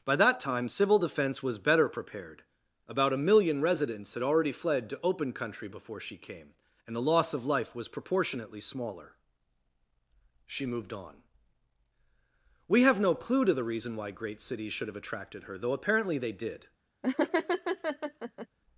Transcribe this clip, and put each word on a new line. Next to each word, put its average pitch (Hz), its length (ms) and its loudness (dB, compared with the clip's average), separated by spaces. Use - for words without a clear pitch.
By 135 120 2
that 226 240 4
time 123 280 -2
Civil 196 300 4
Defense 147 460 0
was 120 160 -2
better 147 280 4
prepared. 92 560 -10
About 135 260 2
a 131 40 0
million 165 440 4
residents 131 540 0
had 120 80 -2
already 151 280 2
fled 127 380 -2
to 139 140 -8
open 165 280 0
country 110 360 -8
before 101 320 -12
she - 180 -12
came, 78 360 -16
and 113 80 -8
the 117 60 -2
loss 156 320 4
of 123 120 -4
life 135 300 0
was 120 120 -6
proportionately 123 720 -2
smaller. 107 520 -6
She - 180 -6
moved 120 260 -6
on. 87 260 -12
We 233 160 6
have 254 160 6
no 190 140 4
clue 262 320 2
to 180 80 6
the 127 120 0
reason 113 300 -4
why 104 160 -6
great 107 300 -8
cities 110 320 -4
should - 140 -2
have 101 100 -8
attracted 101 460 -10
her, 98 140 -10
though 117 160 -2
apparently 196 440 0
they 120 140 -2
did. - 360 -6